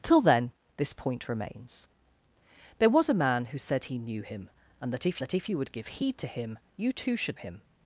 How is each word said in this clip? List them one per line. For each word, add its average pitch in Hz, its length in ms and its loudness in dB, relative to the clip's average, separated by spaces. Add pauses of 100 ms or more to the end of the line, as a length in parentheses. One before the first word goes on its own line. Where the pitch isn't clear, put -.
Till 330 200 6
then, 123 300 6 (260)
this 143 160 -2
point - 360 -6
remains: 113 580 -8 (920)
there 226 100 8
was 311 180 6
a 208 140 4
man 123 260 2
who 139 120 -6
said - 260 0
he 127 140 -6
knew 113 240 -6
him, 101 260 -10 (300)
and 127 120 -4
that 120 140 -4
if 180 160 0
that 135 140 -4
if 185 160 -2
you 196 80 0
would 135 160 -2
give 110 140 -10
heed - 320 -2
to - 80 -6
him, 113 320 -6 (180)
you 247 160 0
too 240 240 -2
should - 220 -6
him. 95 260 -12 (240)